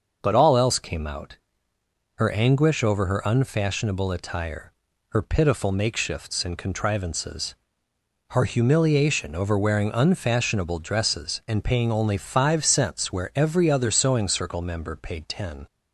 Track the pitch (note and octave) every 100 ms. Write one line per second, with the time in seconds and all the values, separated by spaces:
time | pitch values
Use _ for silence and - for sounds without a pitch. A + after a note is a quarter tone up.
0 | _ _ G2+ G#2+ D#3 B2 B2 - - E2
1 | D#2 D2 - - _ _ _ _ _ _
2 | _ - A2 G#2 A#2+ C3+ D#3 D3 A2 G2+
3 | F#2 G2 G2+ B2 C3+ A2 G2+ - A2 F#2+
4 | F#2+ F2+ - F2 E2 D2+ - _ _ _
5 | _ A2+ - - D3+ B2 G2+ F#2+ A2 -
6 | - E2 - - F2+ F2 G2 F2+ G#2+ G#2+
7 | F2+ E2+ - D#2+ - - _ _ _ _
8 | _ _ _ B2+ G#2+ A#2+ A#2 D#3+ D#3+ C#3+
9 | D3+ - - D#2+ G2+ G#2 G#2 G#2 G#2 A2+
10 | D3+ F#3 A#2+ A#2+ - G#2+ E2+ E2+ E2 G#2
11 | A2 - D2 - - G#2+ - B2 A#2 A2
12 | G#2+ G2+ - B2+ C#3 E3 - - A2 -
13 | - F#2 F#2 - D#3 E3+ E3 C#3 A#2 -
14 | C3+ B2+ G2 - F2 F2+ F2 E2+ D#2+ D#2
15 | - E2+ D#2+ - F#2+ D2 D#2 _ _